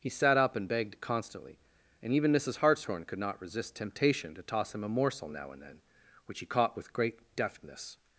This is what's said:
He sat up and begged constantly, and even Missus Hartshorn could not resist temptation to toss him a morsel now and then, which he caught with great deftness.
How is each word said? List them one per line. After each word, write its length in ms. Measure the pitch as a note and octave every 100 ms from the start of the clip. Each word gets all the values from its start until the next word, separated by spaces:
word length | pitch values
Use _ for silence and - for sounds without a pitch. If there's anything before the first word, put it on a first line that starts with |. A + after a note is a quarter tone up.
He 80 | C3+
sat 260 | - C#3+
up 200 | C3+ C3
and 120 | A#2 F#2+
begged 360 | A#2 G#2+ -
constantly, 580 | - A#2 - F2 C2+ - _ _ _ _
and 120 | A2+
even 180 | C#3 D3+
Missus 260 | D3 C3+ A#2
Hartshorn 460 | D3+ D3+ - F2+
could 160 | E2 F#2+
not 220 | G2+ -
resist 340 | F2+ G#2+ A2+ -
temptation 580 | G#2+ - C#3+ C3+ D#2+
to 80 | D#2+
toss 320 | - A2 G#2
him 120 | G#2+ G#2
a 40 |
morsel 380 | A#2 C3+ - D#2
now 240 | D2+ C#2
and 100 | C2+
then, 200 | C#2+ D#2 _ _ _ - -
which 140 | -
he 60 | -
caught 320 | B2 A#2 -
with 160 | -
great 420 | - A#2 - _ -
deftness. 640 | G#2+ - D2+ C2+ - - _